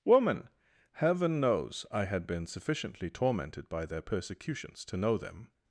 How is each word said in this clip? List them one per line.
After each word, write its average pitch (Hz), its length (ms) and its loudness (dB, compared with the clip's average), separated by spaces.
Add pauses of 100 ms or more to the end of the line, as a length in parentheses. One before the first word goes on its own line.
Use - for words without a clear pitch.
Woman! 220 460 6 (440)
Heaven 170 460 2
knows 104 520 2
I 104 140 0
had 92 200 -2
been 85 200 -4
sufficiently 95 640 -6
tormented 80 600 -2
by 82 160 -4
their 80 160 -6
persecutions - 840 -6
to - 120 -6
know 107 200 2
them. 85 340 -12 (200)